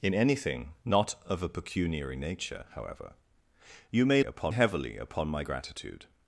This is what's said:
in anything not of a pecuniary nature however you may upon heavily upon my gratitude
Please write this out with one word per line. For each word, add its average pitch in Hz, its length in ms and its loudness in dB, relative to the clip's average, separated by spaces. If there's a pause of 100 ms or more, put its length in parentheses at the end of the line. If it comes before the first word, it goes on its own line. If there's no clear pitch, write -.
in 98 120 2
anything 82 600 2 (100)
not 101 320 2 (120)
of 90 160 -2
a 85 60 -2
pecuniary 80 640 -2
nature 78 580 -6
however - 400 -12 (800)
you 120 140 6
may 139 180 6
upon - 300 -2
heavily 85 500 2
upon 78 300 -4
my 76 140 -2
gratitude - 640 -8 (220)